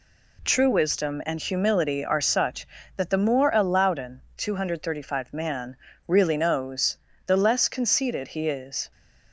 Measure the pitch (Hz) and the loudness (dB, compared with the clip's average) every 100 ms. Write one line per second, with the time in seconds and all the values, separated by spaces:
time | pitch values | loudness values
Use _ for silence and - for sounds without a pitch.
0 | _ _ _ - - - 269 202 156 - | _ _ _ -10 -2 2 4 4 0 -2
1 | 147 147 156 160 - 185 208 202 147 139 | -4 -4 -4 -6 -4 0 2 2 2 -2
2 | - 151 - 196 139 - - - - - | 0 0 2 0 0 -4 -16 -20 -14 -6
3 | 185 196 208 247 285 220 190 185 190 151 | 0 2 4 4 4 4 2 4 2 0
4 | 123 127 - - - 196 185 170 170 151 | -6 -12 -20 -8 -4 -2 -2 -2 -4 -6
5 | 139 139 127 151 165 135 123 131 - - | -4 -6 -4 -4 -4 -4 -6 -12 -20 -18
6 | - 185 175 151 165 147 131 135 - - | 2 4 4 2 2 0 -2 -4 -4 -6
7 | _ _ - 190 208 247 - - 240 - | _ _ 0 2 4 2 -2 -2 -2 0
8 | 262 160 135 156 156 139 131 - - _ | -2 -4 -6 -4 -2 -4 -6 -10 -10 _
9 | _ _ _ | _ _ _